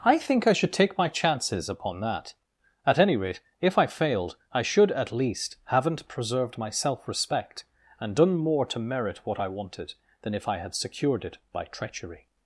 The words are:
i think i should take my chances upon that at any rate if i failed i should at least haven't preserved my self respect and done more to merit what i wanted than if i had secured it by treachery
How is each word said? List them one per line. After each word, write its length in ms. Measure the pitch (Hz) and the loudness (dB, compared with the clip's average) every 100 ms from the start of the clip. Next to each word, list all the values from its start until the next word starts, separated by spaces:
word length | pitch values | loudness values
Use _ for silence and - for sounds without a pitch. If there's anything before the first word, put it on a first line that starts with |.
i 140 | 233 320 | 6 4
think 300 | - 262 226 | 4 4 4
i 60 | |
should 200 | 196 175 | 4 2
take 240 | - 202 - | 2 2 2
my 100 | 170 | -2
chances 600 | - 170 139 - 98 80 | 0 0 0 -2 -4 -4
upon 300 | 92 101 87 | -6 -6 -4
that 320 | 110 92 - - _ _ _ _ | -4 -4 -8 -20 _ _ _ _
at 120 | - 135 | 0 4
any 180 | 202 | 4
rate 260 | 123 95 - _ _ | 4 -2 -6 _ _
if 160 | 180 208 | 2 4
i 80 | |
failed 500 | 143 - 156 110 87 - _ | 2 0 0 0 -2 -8 _
i 120 | 127 | -2
should 280 | 120 - 208 | 2 4 4
at 200 | - 127 | 4 -2
least 460 | 120 131 95 - - | 0 -2 -2 -8 -12
haven't 420 | - 127 147 165 - | 0 2 2 -4 -8
preserved 500 | - 113 127 123 120 | -8 -2 -2 -2 -4
my 140 | 107 | -6
self 360 | - 147 127 - | -2 -2 -4 -6
respect 580 | - - 139 - - - _ _ _ | -6 -2 -2 -4 -16 -20 _ _ _
and 160 | 110 | -4
done 200 | 98 180 | 4 4
more 300 | 175 156 151 | 4 0 0
to 140 | 123 123 | 0 -2
merit 400 | 113 131 107 82 | -4 -2 -4 -4
what 160 | - 98 | -6 -4
i 80 | 98 | -4
wanted 460 | 95 95 - 87 - _ _ | -4 -10 -10 -12 -14 _ _
than 100 | 113 | -6
if 140 | 104 - | -4 -4
i 100 | 95 | -4
had 160 | 92 | -6
secured 500 | - - - 143 120 | -8 -8 -2 0 0
it 140 | 90 - _ | -4 -12 _
by 120 | 87 | -10
treachery 600 | - - 110 - 87 82 _ _ | -8 -10 -10 -10 -12 -16 _ _